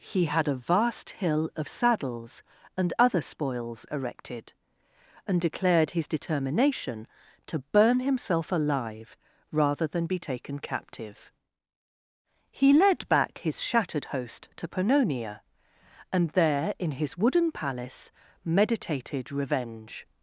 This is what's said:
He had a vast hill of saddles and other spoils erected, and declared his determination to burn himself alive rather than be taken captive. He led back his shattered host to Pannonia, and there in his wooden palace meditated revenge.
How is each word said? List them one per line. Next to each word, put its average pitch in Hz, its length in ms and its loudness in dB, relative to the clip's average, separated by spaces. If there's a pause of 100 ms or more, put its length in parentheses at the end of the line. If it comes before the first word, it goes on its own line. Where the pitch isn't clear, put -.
He 180 220 0
had 151 220 0
a 131 140 -2
vast 214 600 -2
hill 160 340 0
of - 140 -6
saddles 127 720 -2 (360)
and 180 200 0
other 233 240 4
spoils 120 720 -4
erected, 127 640 -8 (760)
and 180 140 2
declared 170 500 2
his 165 160 -2
determination 143 960 -2 (420)
to 147 260 -4
burn 226 260 6
himself 247 540 0
alive 131 640 -2 (340)
rather 151 380 2
than 170 180 -2
be 180 100 0
taken 139 440 -6
captive. - 720 -8 (1160)
He 277 240 4
led 349 360 4
back 147 300 2
his - 220 -2
shattered - 540 0
host 123 400 -6
to - 140 -8
Pannonia, 175 720 0 (720)
and 175 160 2
there 160 500 2
in 160 140 -2
his 139 240 -4
wooden 247 340 4
palace 127 580 -6 (360)
meditated 160 880 0
revenge. 123 720 -4 (160)